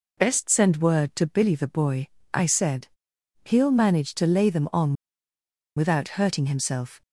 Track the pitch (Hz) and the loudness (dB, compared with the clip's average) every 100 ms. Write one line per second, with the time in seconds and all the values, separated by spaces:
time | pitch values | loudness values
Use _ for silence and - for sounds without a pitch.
0 | _ _ 202 262 - - 196 151 165 160 | _ _ -2 -2 -2 2 2 2 2 0
1 | 147 - 160 - 214 147 139 160 147 131 | -2 -4 -2 0 0 0 -2 -2 -2 -2
2 | 135 - _ - 170 - 165 131 - _ | -8 -16 _ -2 -2 0 -2 -4 -10 _
3 | _ _ _ _ - 233 277 247 214 170 | _ _ _ _ 0 2 4 4 4 2
4 | 143 - 170 185 208 165 143 - 151 143 | -2 -2 0 2 2 0 -2 0 -2 -4
5 | _ _ _ _ _ _ _ 147 156 156 | _ _ _ _ _ _ _ -4 0 0
6 | - - 196 170 139 139 - 131 127 - | -2 -2 -2 -2 -4 -4 -4 -6 -8 -14
7 | _ | _